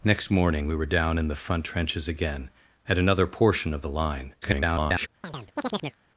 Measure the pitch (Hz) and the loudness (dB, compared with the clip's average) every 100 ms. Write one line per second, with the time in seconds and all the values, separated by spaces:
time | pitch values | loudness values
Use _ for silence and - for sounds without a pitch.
0 | 104 104 - 95 87 76 73 78 76 87 | 2 2 2 4 4 2 0 -2 0 2
1 | 80 82 78 73 - 85 80 87 85 87 | 2 2 0 -4 -2 -2 -2 -4 -2 -4
2 | 82 78 82 71 67 _ _ _ - 90 | -6 -4 -4 -4 -12 _ _ _ -2 2
3 | 92 92 90 - 110 - 82 76 76 73 | 4 4 2 4 4 4 -2 -4 -4 -2
4 | 78 69 65 _ - 71 82 82 76 87 | -2 -2 -10 _ 0 2 2 2 0 0
5 | - _ 165 147 107 - - 208 143 _ | -4 _ -12 -12 -8 -6 -4 -4 -6 _
6 | _ | _